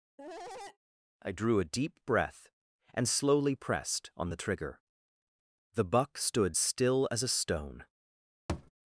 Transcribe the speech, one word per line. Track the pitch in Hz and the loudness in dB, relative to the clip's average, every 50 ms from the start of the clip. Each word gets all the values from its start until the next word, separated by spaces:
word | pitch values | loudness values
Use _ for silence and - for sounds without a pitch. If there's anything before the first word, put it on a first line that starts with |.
| _ _ _ - 277 320 339 339 349 453 381 480 403 370 - _ _ _ _ _ _ _ _ _ | _ _ _ -16 -14 -12 -10 -10 -10 -10 -10 -12 -14 -16 -18 _ _ _ _ _ _ _ _ _
I | - 98 | -8 -8
drew | 98 92 107 113 113 101 | -6 -2 2 4 4 4
a | 90 | 2
deep | 78 - 120 131 123 _ _ _ | 0 -2 -4 -4 -4 _ _ _
breath, | - 120 98 80 - - - - - _ _ _ _ _ _ _ _ - | 2 2 2 2 0 -4 -14 -20 -20 _ _ _ _ _ _ _ _ -2
and | - 123 | -2 0
slowly | 117 - - 143 139 143 147 143 143 135 | 0 0 2 4 4 4 6 4 2 -2
pressed | - - - 107 76 - - - - - - _ | -2 -2 -2 -2 -2 -2 -4 -6 -6 -6 -12 _
on | - 87 87 | -6 -4 -4
the | 80 | -4
trigger. | - - - 95 80 80 69 64 _ _ _ _ _ _ _ _ _ _ _ _ _ _ _ _ _ _ _ _ | -4 -2 -4 -2 -2 -4 -8 -8 _ _ _ _ _ _ _ _ _ _ _ _ _ _ _ _ _ _ _ _
The | 113 107 | -2 0
buck | 87 101 120 135 - _ | 4 4 2 2 2 _
stood | - - - - 123 101 90 82 | -6 -4 0 2 2 2 2 2
still | - - - - - 127 123 131 131 135 - | 0 0 0 0 2 2 4 4 2 2 0
as | 120 113 131 | 0 -2 -2
a | 120 | -2
stone. | - - - - 90 78 73 69 62 69 - _ _ _ _ _ _ _ _ _ _ _ _ - - - - - _ _ _ | -2 -2 0 -2 -2 -2 -2 -8 -12 -14 -18 _ _ _ _ _ _ _ _ _ _ _ _ -8 -8 -8 -8 -20 _ _ _